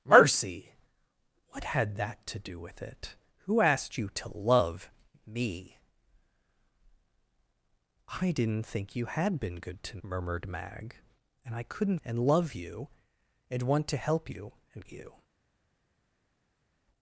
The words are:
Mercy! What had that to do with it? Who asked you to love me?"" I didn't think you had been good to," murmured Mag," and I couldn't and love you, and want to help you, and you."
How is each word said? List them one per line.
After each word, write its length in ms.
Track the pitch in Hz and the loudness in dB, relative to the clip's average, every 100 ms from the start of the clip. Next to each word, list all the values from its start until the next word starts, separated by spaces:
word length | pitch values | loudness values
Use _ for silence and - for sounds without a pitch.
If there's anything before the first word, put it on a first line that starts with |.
Mercy! 680 | 127 220 - - 101 92 - - _ _ _ _ _ _ _ | 12 10 10 4 -2 -8 -14 -20 _ _ _ _ _ _ _
What 140 | 277 | -10
had 320 | - 139 107 101 | -2 0 0 -2
that 280 | 104 - | -4 -6
to 140 | - 101 | -10 -10
do 200 | 98 87 | -10 -10
with 220 | 85 - | -12 -10
it? 340 | - - - - _ _ | -12 -10 -16 -16 _ _
Who 180 | - 226 | 0 4
asked 380 | 170 135 - - | 6 4 -2 -4
you 100 | 101 | -4
to 260 | - - | -6 -10
love 540 | 95 104 123 85 85 - - _ - - | -2 6 6 6 -4 -14 -20 _ -20 -10
me?"" 500 | 113 120 87 92 - _ _ _ - _ _ _ _ _ _ - _ _ _ _ _ _ _ _ _ _ _ - | -4 -4 -4 -10 -20 _ _ _ -20 _ _ _ _ _ _ -20 _ _ _ _ _ _ _ _ _ _ _ -12
I 240 | - 185 | -2 0
didn't 340 | 139 113 110 | 2 0 0
think 300 | 113 107 101 | -4 -6 -6
you 100 | 120 | -6
had 340 | 117 - 190 165 | -4 0 0 0
been 200 | 92 87 | -4 -6
good 240 | - 87 | -10 -10
to," 140 | - 90 | -12 -12
murmured 480 | 95 90 90 87 92 | -6 -4 -2 -4 -4
Mag," 460 | 85 92 - 113 - _ _ _ _ | -8 -8 -12 -14 -16 _ _ _ _
and 80 | 123 | -10
I 80 | 113 | -8
couldn't 400 | 120 - 202 180 | -8 -4 -2 -2
and 200 | 123 117 | -2 0
love 300 | 123 165 165 | 4 4 2
you, 320 | 92 85 92 135 - _ _ _ _ _ | -6 -10 -10 -12 -16 _ _ _ _ _
and 140 | 127 | -4
want 260 | 123 147 151 | 0 0 0
to 80 | 135 | -4
help 320 | - 160 - | -2 -2 -4
you, 240 | 92 101 - _ | -12 -12 -16 _
and 140 | 107 - | -18 -16
you." 300 | - - - _ _ _ _ _ _ _ _ _ _ _ _ _ _ _ _ _ _ | -16 -18 -20 _ _ _ _ _ _ _ _ _ _ _ _ _ _ _ _ _ _